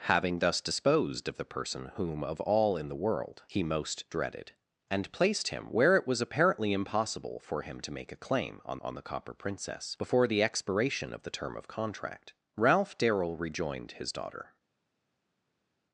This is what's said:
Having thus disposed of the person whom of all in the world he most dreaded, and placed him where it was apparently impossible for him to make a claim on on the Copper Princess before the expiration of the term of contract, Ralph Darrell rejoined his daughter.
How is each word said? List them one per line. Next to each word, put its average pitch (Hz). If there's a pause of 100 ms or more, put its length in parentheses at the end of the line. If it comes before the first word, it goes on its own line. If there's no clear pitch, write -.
Having 87
thus 87
disposed 85
of 69
the 71
person 65
whom 78
of 78
all 107
in 76
the 71
world 85
he 101
most 78
dreaded, - (360)
and 98
placed -
him 58
where 127
it 151
was 120
apparently 120
impossible 98
for 76
him 69
to -
make 65
a -
claim 55
on 65
on 64
the -
Copper -
Princess -
before 123
the 104
expiration 104
of 57
the -
term 62
of -
contract, - (220)
Ralph 160
Darrell 95
rejoined 76
his -
daughter. 50 (1400)